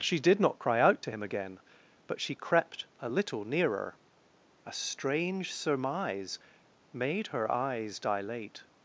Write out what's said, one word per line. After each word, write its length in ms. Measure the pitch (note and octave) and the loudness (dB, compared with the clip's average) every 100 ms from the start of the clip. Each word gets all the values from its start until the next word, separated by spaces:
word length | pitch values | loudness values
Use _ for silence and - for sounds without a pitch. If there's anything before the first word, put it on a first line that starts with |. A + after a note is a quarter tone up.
She 180 | - E3+ | 0 4
did 200 | D#3 G3+ | 6 6
not 180 | F3+ - | 4 2
cry 220 | - A#2 | 2 6
out 240 | D3+ - | 6 6
to 100 | - | -4
him 140 | A2 | -6
again, 360 | G#2 G#2+ F#2+ F#2+ _ - - _ | -4 -4 -6 -12 _ -20 -20 _
but 160 | - - | -10 -6
she 140 | - | -6
crept 500 | - - E3+ - - - _ | -6 2 2 2 -14 -14 _
a 80 | B2 | -2
little 380 | C#3 G3+ A2+ G#2 | -2 -2 -6 -2
nearer. 500 | D#3 E3 G2+ G2 - _ _ _ _ _ _ - | 0 2 0 -4 -10 _ _ _ _ _ _ -12
A 80 | |
strange 800 | - - - C3+ D3+ F3 F#3+ F3+ | -8 -8 -4 -2 0 0 -4 -6
surmise 840 | - E3 C#3 C3+ D#3+ E3+ G2 F#2+ - - - _ _ _ | -4 0 0 0 -2 -4 -4 -8 -12 -16 -20 _ _ _
made 360 | B2+ C3 F#3 G#3+ | -4 -2 -2 -4
her 220 | C3 A2 | -2 0
eyes 480 | B2 C3+ A#2+ G#2+ F#2+ | 0 0 -4 -6 -4
dilate. 680 | A2+ G2+ G2+ A#2+ G#2 - - _ | -2 0 -2 -8 -10 -14 -20 _